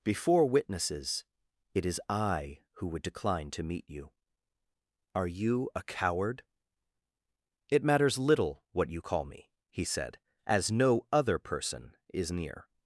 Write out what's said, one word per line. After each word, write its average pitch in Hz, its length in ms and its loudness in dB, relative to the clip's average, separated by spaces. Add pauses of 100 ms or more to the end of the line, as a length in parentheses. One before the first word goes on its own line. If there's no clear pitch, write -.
Before 143 420 4
witnesses 92 760 -2 (520)
it 90 100 0
is 87 240 -2
I 90 500 -2 (140)
who - 140 -8
would 80 160 -6
decline 82 480 -4
to 85 120 -8
meet 85 240 -6
you. 73 240 -14 (1000)
Are 95 140 0
you 110 480 0
a - 80 -6
coward?' 95 600 -2 (1300)
"'It 143 140 2
matters 143 340 4
little 131 540 2
what 87 180 0
you 82 120 -6
call 80 240 -2
me,' - 260 -16 (180)
he - 140 -4
said, - 340 -4 (300)
'as 104 240 2
no 120 400 4
other 123 260 2
person 65 580 -8 (160)
is 87 200 -2
near. 85 360 -6 (180)